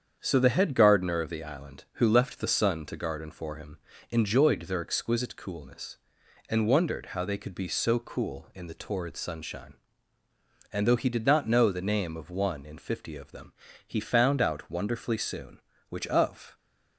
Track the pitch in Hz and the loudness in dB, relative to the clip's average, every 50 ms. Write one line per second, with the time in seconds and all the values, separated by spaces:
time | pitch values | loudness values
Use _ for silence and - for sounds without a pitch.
0 | _ _ _ _ - - - 131 127 123 110 156 202 170 131 - 110 104 104 95 | _ _ _ _ -4 2 2 4 4 2 2 0 0 0 4 6 8 8 8 6
1 | 90 90 85 85 80 78 85 78 76 76 73 69 69 71 69 - - _ _ - | 4 0 0 0 -2 -4 -6 -8 -6 -8 -10 -10 -10 -12 -14 -18 -20 _ _ 2
2 | 120 110 107 120 131 - - - - - - - 107 98 85 80 80 - 90 80 | 4 6 6 4 4 2 -4 -6 -2 -2 0 2 2 2 2 0 -4 -8 -8 -4
3 | 87 82 80 78 78 78 - - 80 76 76 73 76 73 78 - _ _ - - | -4 -4 -4 -4 -6 -10 -8 -8 -6 -6 -6 -8 -10 -12 -14 -16 _ _ -20 -20
4 | - _ - 117 107 101 101 131 151 147 107 85 87 87 92 87 80 - - - | -12 _ 2 2 2 4 4 4 6 6 4 0 -2 -2 -2 -2 -2 -2 -6 -4
5 | - - 117 117 123 - - - - 95 87 82 71 67 71 - - - - _ | 0 0 0 0 0 -6 -8 -10 -8 -8 -8 -8 -10 -14 -14 -14 -14 -16 -16 _
6 | _ _ _ _ _ _ _ - _ - 113 113 110 107 123 170 185 147 85 62 | _ _ _ _ _ _ _ -20 _ -2 0 2 4 4 4 4 4 0 -2 -6
7 | - - - 92 92 95 101 101 - 104 92 - 95 85 - - - 117 117 120 | -6 -6 -4 -4 -2 -2 -4 -4 -6 -8 -6 -4 -4 -4 -4 -2 0 2 0 0
8 | - - - 127 113 82 67 71 - - _ 92 90 85 80 _ - - 107 95 | -2 -4 -4 -2 -2 -2 -4 -8 -12 -14 _ -12 -10 -10 -10 _ -6 -6 -4 -4
9 | 87 85 78 - - - 85 80 78 - - 69 - 71 - _ _ _ _ _ | -4 -6 -8 -8 -6 -6 -6 -6 -8 -10 -10 -10 -14 -16 -20 _ _ _ _ _
10 | _ _ _ _ _ _ _ _ _ _ _ _ - _ - 104 104 117 123 120 | _ _ _ _ _ _ _ _ _ _ _ _ -18 _ -2 0 4 4 4 4
11 | - 123 117 117 113 131 143 156 131 113 117 123 120 104 90 92 90 101 107 107 | 2 0 0 2 2 4 2 2 2 2 4 4 4 4 2 0 -2 0 0 0
12 | 92 85 82 80 73 - 87 95 101 95 80 73 69 76 76 - - - 113 - | 0 -2 -4 -6 -8 -6 -2 0 0 0 -2 -4 -8 -12 -12 -12 -4 -6 -6 -4
13 | - 85 76 69 71 - - 65 65 - _ _ - - - - _ _ - 110 | -4 -10 -10 -10 -10 -12 -14 -14 -14 -14 _ _ -20 -20 -20 -20 _ _ -4 -4
14 | - - - 117 120 135 143 131 110 82 76 73 - - 82 87 98 104 120 - | -2 4 4 4 6 4 4 2 2 0 0 -4 -8 -6 -4 -2 -2 -2 -2 -4
15 | - - 113 107 - - - 82 67 58 - - _ _ _ _ _ _ 90 87 | -2 -2 -2 -2 -2 -6 -6 -8 -8 -12 -16 -20 _ _ _ _ _ _ -6 -6
16 | - - - 165 160 - - - - - - _ _ _ _ _ _ _ _ | -4 0 2 2 2 0 -4 -16 -20 -20 -20 _ _ _ _ _ _ _ _